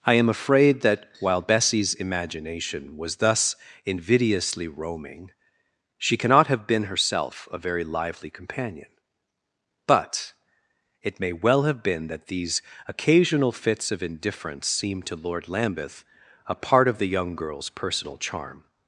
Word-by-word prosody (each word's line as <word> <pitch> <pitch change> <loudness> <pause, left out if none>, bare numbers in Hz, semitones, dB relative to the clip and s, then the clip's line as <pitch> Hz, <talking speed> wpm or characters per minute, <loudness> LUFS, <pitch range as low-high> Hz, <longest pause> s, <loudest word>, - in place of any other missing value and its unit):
I 120 - +5
am 115 0 +6
afraid 135 +5 +5
that 105 -2 +2
while 95 -2 +1
Bessie's 110 -1 +3
imagination 85 -4 -6
was 85 +1 -6
thus 110 0 +3 0.3
invidiously 95 -3 +1
roaming, 80 +3 -11 0.7
she 115 - +1
cannot 135 +7 +7
have 125 -7 -2
been 110 -2 +2
herself 95 -4 -1
a - - -8
very 85 -1 -3
lively 80 +1 -6
companion; - - -9 1.0
but - - +2 0.7
it - - -6
may 90 -2 -2
well 120 +11 +4
have 145 -6 -1
been 80 0 -2
that 80 0 -11
these 90 -3 -2 0.2
occasional 155 -5 +4
fits 110 -1 -2
of 105 - -4
indifference 80 -4 -5
seemed 95 -3 -2
to 85 - -6
Lord 85 +1 -7
Lambeth 100 0 -4 0.4
a - - -3
part 130 -1 +5
of 120 -4 +1
the 100 - 0
young 90 -2 -2
girl's 75 -2 -7
personal - - -4
charm. - - -7
95 Hz, 140 wpm, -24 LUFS, 85-115 Hz, 1.0 s, cannot